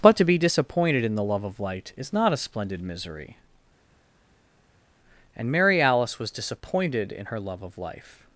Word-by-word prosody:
But 215 Hz, +1 st, +11 dB
to 195 Hz, -, +5 dB
be 175 Hz, 0 st, +5 dB
disappointed 165 Hz, -5 st, +2 dB
in 110 Hz, -1 st, -1 dB
the 105 Hz, -, -1 dB
love 100 Hz, 0 st, -2 dB
of 100 Hz, -1 st, -9 dB
light 95 Hz, -2 st, -7 dB
is 130 Hz, +2 st, -10 dB
not 215 Hz, 0 st, +3 dB
a -, -, 0 dB
splendid 100 Hz, -7 st, -6 dB
misery. 85 Hz, -4 st, -10 dB, 2.0 s
And 115 Hz, +2 st, -4 dB
Mary 180 Hz, +2 st, +6 dB
Alice 120 Hz, -3 st, +3 dB
was 110 Hz, -3 st, -5 dB
disappointed 135 Hz, -, -3 dB
in 100 Hz, 0 st, -12 dB
her 115 Hz, +1 st, -7 dB
love 95 Hz, -2 st, -9 dB
of 90 Hz, -, -15 dB
life. -, -, -12 dB
115 Hz, 170 wpm, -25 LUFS, -, 2.0 s, But